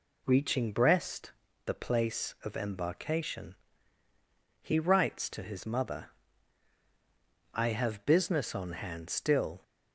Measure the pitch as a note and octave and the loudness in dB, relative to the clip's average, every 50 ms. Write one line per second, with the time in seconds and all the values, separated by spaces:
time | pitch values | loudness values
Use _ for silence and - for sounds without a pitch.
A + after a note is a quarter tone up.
0 | _ _ _ _ _ - B2+ C3+ C#3+ - - C3+ A#2+ A2 G2+ A#2 A#2+ C#3+ F3+ F3 | _ _ _ _ _ 4 4 4 4 2 -2 0 0 0 2 4 6 6 6 4
1 | - - - - - - - _ _ _ _ _ _ - G2 - - - B2 A#2 | 2 -6 -12 -12 -14 -16 -20 _ _ _ _ _ _ -4 -4 -4 -2 0 2 2
2 | A#2 A2+ - - - - - _ - A2 - A2 G#2+ G#2 G2 F#2+ F2+ F2 F2+ _ | 2 0 -2 -4 -8 -8 -10 _ -8 -6 -4 -4 -4 -4 -2 -2 -4 -4 -4 _
3 | - - D#3+ E3 D#3 - - - F2+ F2 F#2+ _ _ _ _ _ _ _ _ _ | -4 -4 -2 -2 -2 -6 -8 -8 -10 -12 -16 _ _ _ _ _ _ _ _ _
4 | _ _ _ _ _ _ _ _ _ _ _ _ _ - D#3 D#3+ D#3 F3 F#3+ F#3+ | _ _ _ _ _ _ _ _ _ _ _ _ _ 0 0 0 4 4 4 4
5 | D#3 A2+ - - - - - - F#2 G2 G#2+ - - A2 A2 B2+ B2+ - D2 D2+ | 4 2 0 -6 -8 -8 -6 -8 -6 -6 -8 -6 -4 -2 -2 -2 -2 -2 -4 -8
6 | - - _ _ _ _ _ _ _ _ _ _ _ _ _ _ _ _ _ _ | -8 -12 _ _ _ _ _ _ _ _ _ _ _ _ _ _ _ _ _ _
7 | _ _ _ _ _ _ _ _ _ _ - - A#2 A#2+ A2 A2 A2+ A2+ G#2+ G#2 | _ _ _ _ _ _ _ _ _ _ -2 0 0 0 0 0 0 -2 -2 -2
8 | _ - D#3 F#3 F#3 - F3+ D3+ B2 - - G#2 F#2 F2+ E2+ - - F2+ E2+ E2+ | _ 4 4 4 4 2 -2 -2 -2 -2 -4 -4 -4 -4 -6 -6 -8 -8 -8 -8
9 | E2 E2+ - - - - D3 C3+ G2 D#2+ E2 F#2+ _ _ _ _ _ _ | -8 -8 -8 -4 2 2 4 4 2 -2 -6 -10 _ _ _ _ _ _